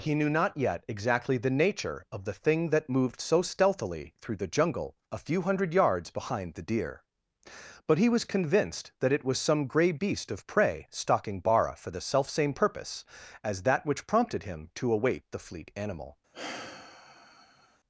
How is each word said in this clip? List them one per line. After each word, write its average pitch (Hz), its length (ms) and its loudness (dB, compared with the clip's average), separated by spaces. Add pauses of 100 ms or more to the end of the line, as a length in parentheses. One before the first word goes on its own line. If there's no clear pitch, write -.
He 151 140 0
knew 151 160 2
not 151 260 2
yet 104 300 0
exactly 120 500 0
the 127 160 0
nature 135 580 0
of 98 140 -10
the 101 80 -4
thing 160 380 0
that 151 180 2
moved 127 320 0
so 175 220 2
stealthily 101 760 0
through 107 180 -6
the 98 100 -4
jungle 113 480 0 (160)
a 110 80 -8
few 175 240 -2
hundred 185 320 -2
yards 104 340 4
behind 95 460 -6
the 90 80 -10
deer; 85 400 -2 (800)
but 156 140 4
he 233 100 6
was 233 160 2
convinced 160 760 0
that 131 140 2
it 147 100 -2
was 127 160 0
some 151 280 2
grey 165 240 4
beast 151 400 -4
of 101 160 -8
prey 95 420 0
stalking 107 500 -2
Bara 90 360 4
for - 160 -12
the 85 100 -8
selfsame 143 520 0
purpose - 520 -2 (400)
as 98 200 -4
that 131 220 2
which 143 220 -2
prompted 220 360 0
him 82 320 -10
to 120 180 0
await 107 380 0
the 101 80 -8
fleet 82 360 -12
animal. 85 420 -8 (1700)